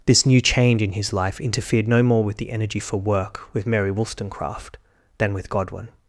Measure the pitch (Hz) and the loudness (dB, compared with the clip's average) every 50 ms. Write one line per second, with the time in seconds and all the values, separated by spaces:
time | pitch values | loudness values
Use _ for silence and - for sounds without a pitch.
0 | _ - 123 - - 135 127 127 - - - 131 123 123 117 107 107 98 92 104 | _ 4 4 4 6 6 4 6 4 4 2 4 4 4 4 2 0 -2 -2 -4
1 | 101 - 113 95 92 95 - - 147 123 101 127 - - - 113 107 113 120 117 | -4 -2 -2 -2 -2 -2 -4 -4 -6 -4 -4 -4 -2 0 0 0 2 4 4 4
2 | 123 123 117 113 107 104 101 - 117 - 117 110 110 104 - 104 - - - 98 | 4 4 4 4 2 0 -2 -6 -8 -6 -4 -4 -4 -2 -4 -6 -6 -4 -6 -4
3 | 95 107 101 98 92 92 - - - - - 120 95 120 113 107 98 98 98 107 | 0 0 0 0 -2 -4 -10 -16 -16 -8 -8 -4 -2 0 0 2 0 0 0 -2
4 | 113 - - - 107 98 - - 80 73 - - - - - - _ _ _ _ | -4 -4 -6 -10 -10 -10 -8 -8 -8 -8 -8 -10 -14 -18 -20 -20 _ _ _ _
5 | _ _ _ _ 110 101 101 95 - - - 101 95 90 95 92 104 117 _ _ | _ _ _ _ 0 0 0 -4 -6 -4 -2 -2 -2 -2 -6 -12 -12 -14 _ _
6 | _ | _